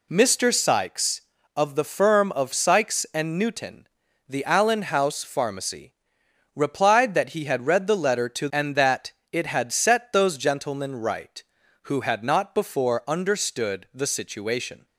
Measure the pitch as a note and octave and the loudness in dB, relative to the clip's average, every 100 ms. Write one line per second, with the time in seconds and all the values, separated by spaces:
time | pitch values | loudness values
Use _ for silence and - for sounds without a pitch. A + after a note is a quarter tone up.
0 | _ E3+ B3 - B3 A#3 - A2+ F#2 - | _ 2 4 4 2 2 2 2 0 -4
1 | - - _ _ _ - D3 C#3+ C#3+ - | -4 -4 _ _ _ -2 -2 -2 -4 2
2 | G3+ G#3+ G3+ D#3 C3 - - F#3+ G#3 - | 4 6 4 0 -2 0 2 2 2 -6
3 | - D#3 D#3+ E3+ A3+ - G2 - _ _ | -4 -4 -4 -2 -2 -4 -12 -14 _ _
4 | _ _ _ C3+ C#3 F3 G#3+ A3 D#3 D3 | _ _ _ -6 0 2 2 0 0 0
5 | C#3+ - - D3 A#2 F#2+ - D#2+ C#2+ _ | 0 -2 -6 -4 -4 -4 -8 -10 -16 _
6 | _ _ _ _ _ - D3 - G3 A3 | _ _ _ _ _ -4 -4 2 4 6
7 | B3+ E3+ C3 E3 D3 C3 B2 F#3+ F#3+ G#3+ | 4 0 -2 -6 -2 -2 2 2 2 0
8 | C#3+ A#2+ A#2+ - C#3+ D3 D3 C#3 C3+ B2+ | 2 0 -2 -4 -2 -2 0 2 2 2
9 | - _ _ E3+ D#3 C#3 A#2+ - - A#3 | -6 _ _ -4 -2 -2 -2 0 2 2
10 | - G3 G3 C#3 C#3+ C#3+ D3 C#3 C#3 C3 | 2 2 2 0 -2 -2 -6 -6 -6 -4
11 | A2 F2+ - - _ _ _ _ - C#3+ | -4 -4 -8 -20 _ _ _ _ -4 -2
12 | B2+ G#2+ A#2 E3+ G3+ - G3+ D3 B2+ A#2 | -2 -2 0 0 0 -4 -2 -2 0 0
13 | - E3 F#3 G3+ - - A2 F#2+ - C3 | -2 -2 -2 -2 -4 -4 -4 -4 -10 -6
14 | C#3 - G2+ - G#2 B2 - - _ | -4 -4 -8 -8 -4 -4 -6 -14 _